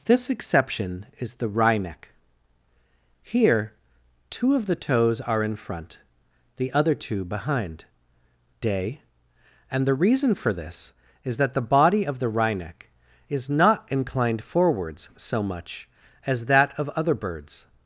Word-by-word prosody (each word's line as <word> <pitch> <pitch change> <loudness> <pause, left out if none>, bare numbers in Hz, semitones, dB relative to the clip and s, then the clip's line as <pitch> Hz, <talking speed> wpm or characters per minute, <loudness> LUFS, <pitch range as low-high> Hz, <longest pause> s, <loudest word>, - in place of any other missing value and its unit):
This 245 +2 +4
exception 105 - 0
is 125 -1 -7
the 120 -1 -3
wryneck. 110 -4 +1 1.1
Here 115 - +2 0.6
two 265 +3 +2
of 250 -6 0
the 180 -3 0
toes 115 -7 +1
are 110 -2 0
in 110 0 -2
front, 85 -6 -11 0.6
the 130 0 -3
other 150 +1 +3
two 100 -7 -5
behind; 105 - -4 0.8
day 105 +7 -3 0.7
and 130 0 0
the 135 - +4
reason 230 - +3
for 120 - -1
this 85 -1 -9 0.3
is 125 -3 -4
that 135 -3 +1
the 135 - 0
body 145 - +5
of 145 -8 -5
the 125 -3 -1
wryneck 110 -7 -2 0.4
is 135 -3 -3
not 170 +10 +5
inclined 125 -4 -1
forwards 130 - 0
so 110 - -2
much 90 -4 -8 0.4
as 130 -4 -1
that 135 +2 +6
of 145 -1 -2
other 160 +1 0
birds. 85 - -8
125 Hz, 140 wpm, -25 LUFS, 105-145 Hz, 1.1 s, that